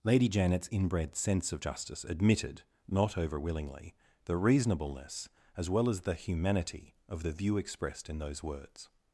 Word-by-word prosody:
Lady 125 +2 +7
Janet's 90 -4 +2
inbred 90 -6 0
sense 95 -4 +1
of - - -5
justice - - -6
admitted 105 +1 +2 0.3
not 100 +1 +2
over 80 -3 -1
willingly 75 -3 -6 0.3
the 85 0 0
reasonableness 90 - +2 0.3
as 90 0 -4
well 115 +4 +4
as 95 -6 -1
the 90 0 -1
humanity 90 +1 -2
of 80 - -8
the 85 -1 -2
view 100 +6 0
expressed 100 - -5
in 75 - -6
those 75 0 -7
words. 70 -3 -10
90 Hz, 160 wpm, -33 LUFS, 80-100 Hz, 0.3 s, Lady